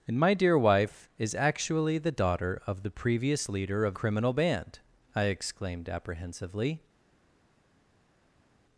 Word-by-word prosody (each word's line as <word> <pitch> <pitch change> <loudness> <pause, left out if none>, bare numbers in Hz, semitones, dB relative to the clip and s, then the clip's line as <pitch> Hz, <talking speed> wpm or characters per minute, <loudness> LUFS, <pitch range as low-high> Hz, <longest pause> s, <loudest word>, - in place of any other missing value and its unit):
"And 115 +3 -1
my 175 +6 +7
dear 180 -4 +5
wife 105 -5 +4
is 110 -2 -2
actually 155 +2 +1
the 165 +1 -1
daughter 90 - -1
of 100 -2 -5
the 105 - -5
previous 125 +7 0
leader 100 +2 -1
of 100 -4 -1
criminal 110 +5 0
band!" 160 +4 0 0.4
I 105 - +2
exclaimed 95 -2 -4
apprehensively. 90 - -6
110 Hz, 125 wpm, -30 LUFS, 95-150 Hz, 0.4 s, my